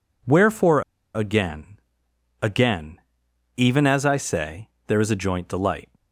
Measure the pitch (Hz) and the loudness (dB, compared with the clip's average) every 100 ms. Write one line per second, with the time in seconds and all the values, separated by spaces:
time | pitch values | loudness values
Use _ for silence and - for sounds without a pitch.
0 | _ _ - 156 214 214 170 147 - _ | _ _ 2 4 4 2 2 2 -2 _
1 | _ 110 101 107 90 76 76 101 _ _ | _ -6 0 0 -2 -8 -16 -20 _ _
2 | _ _ _ _ 113 95 123 92 76 85 | _ _ _ _ -4 0 0 0 -8 -18
3 | _ _ _ _ _ - 123 131 143 139 | _ _ _ _ _ 0 2 4 2 2
4 | 143 143 - 82 78 82 110 _ - 107 | 0 -2 -2 -4 -6 -10 -18 _ -2 0
5 | 107 101 95 90 85 92 98 78 - _ | 0 -2 -2 -4 -4 -4 -2 -4 -10 _
6 | _ | _